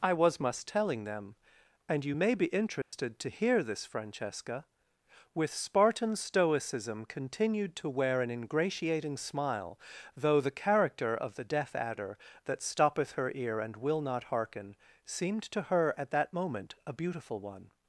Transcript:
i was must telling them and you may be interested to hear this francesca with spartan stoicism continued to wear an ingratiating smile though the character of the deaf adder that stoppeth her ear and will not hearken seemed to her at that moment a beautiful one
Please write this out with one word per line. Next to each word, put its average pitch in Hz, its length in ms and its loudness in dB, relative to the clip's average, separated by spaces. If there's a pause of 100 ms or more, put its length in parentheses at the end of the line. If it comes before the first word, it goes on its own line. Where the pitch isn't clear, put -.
i 185 100 2
was 165 260 4
must 127 280 -2
telling 180 360 -2
them 104 320 -8 (520)
and 151 160 0
you 143 120 -2
may 190 200 4
be 185 120 2
interested - 760 -2
to - 80 -6
hear 226 340 2
this 110 240 -4
francesca 110 800 -8 (720)
with 160 180 0
spartan 220 640 4
stoicism 123 880 0
continued 202 760 -2
to 160 120 -4
wear 131 320 2
an 120 80 0
ingratiating 151 880 0
smile 117 600 -4 (380)
though 147 240 6
the 135 120 2
character 175 600 2
of 117 220 -4
the 127 80 -8
deaf 143 320 -2
adder 107 420 -4 (280)
that 135 160 -2
stoppeth 147 500 2
her 131 240 -2
ear 117 240 -2
and 110 160 -4
will 147 260 0
not 127 240 -2
hearken 104 520 -4 (280)
seemed 202 380 -4
to 190 200 -4
her 165 360 4
at 139 120 -6
that 147 200 2
moment 160 440 -4 (100)
a 117 80 -8
beautiful 156 460 -6
one 98 300 -12 (180)